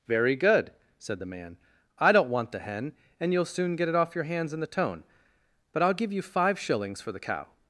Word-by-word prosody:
"Very 120 +3 +3
good!" 130 - +4 0.3
said - - -8
the 95 - -9
man; 90 -2 -12 0.4
"I - - +8
don't - - +6
want 120 -2 -2
the - - -7
hen, 105 +9 -7 0.3
and 170 +2 0
you'll 175 -1 +3
soon 175 +1 -2
get 170 0 0
it 165 - -1
off 170 0 +2
your 165 - -1
hands 165 0 -4
in 160 - -6
the 155 - -4
tone, 155 - -3 0.7
but 155 - +1
I'll 185 +2 +5
give 215 +1 -3
you 195 - -2
five 185 +1 +1
shillings 100 - -3
for - - -8
the - - -12
cow." - - -6
165 Hz, 235 wpm, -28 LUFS, 115-180 Hz, 0.7 s, I